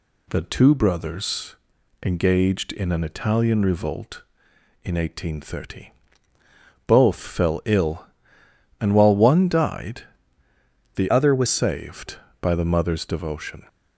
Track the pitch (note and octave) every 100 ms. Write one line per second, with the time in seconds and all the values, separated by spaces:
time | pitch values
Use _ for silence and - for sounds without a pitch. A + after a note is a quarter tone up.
0 | _ _ _ G#2+ E2 - C3+ C#3+ G#2 F2
1 | D#2 F2 - - - - _ _ _ _
2 | G2 F2 F#2 F#2 F#2 F#2 - - F2+ E2+
3 | E2 - A2 A2+ A#2 A2 F#2+ E2+ E2 -
4 | G2+ - _ _ _ _ _ _ - E2+
5 | E2 - E2+ D2+ - D#2+ D2+ - - _
6 | _ _ _ _ _ _ _ _ - A#2
7 | A#2+ - - - E2+ D#2 - G#2 D#2+ D#2
8 | - _ _ _ _ _ _ _ G#2 G#2
9 | G#2+ G2+ A2+ E3 F#3 E3 C#3+ - F#2+ A#2+
10 | - _ _ _ _ _ _ _ _ -
11 | F#2+ C3 D3 C3 B2 - A2 C#2+ - -
12 | - - _ _ F2+ F2 E2+ E2+ E2 E2
13 | - D#2+ D#2+ D2+ - C#2+ - _ _